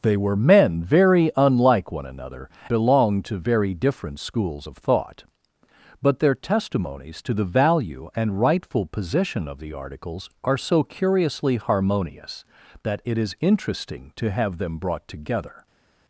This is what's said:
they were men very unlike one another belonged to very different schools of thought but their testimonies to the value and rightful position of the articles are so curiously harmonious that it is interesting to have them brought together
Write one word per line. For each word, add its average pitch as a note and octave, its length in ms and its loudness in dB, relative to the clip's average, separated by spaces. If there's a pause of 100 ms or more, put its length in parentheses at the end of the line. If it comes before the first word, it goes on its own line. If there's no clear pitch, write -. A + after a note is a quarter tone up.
they G#2+ 160 2
were G2+ 180 0
men A2 480 6
very F3 540 4
unlike B2+ 540 4
one C#2+ 160 -8
another C2 420 -14 (180)
belonged A2+ 580 2
to G2+ 140 -6
very G2+ 340 0
different F2 460 -4
schools D#2+ 480 -4
of D2 120 -14
thought - 480 -2 (760)
but C3+ 180 2
their C#3 160 4
testimonies D#2+ 880 -4
to B2 100 -4
the G#2 120 0
value F#2 680 0
and G#2 280 -2
rightful C3 460 0
position G#2 600 -2
of C#2+ 140 -10
the D#2 120 -10
articles C#2+ 560 -10 (140)
are C3 140 0
so E3 260 0
curiously E3+ 720 0
harmonious G2 880 -2 (380)
that G#2 220 -4
it A#2 120 -2
is G#2+ 220 -2
interesting G2+ 800 -2
to A2 140 -2
have G2 260 -2
them E2 220 -6
brought E2+ 280 -4
together F2 540 -8 (500)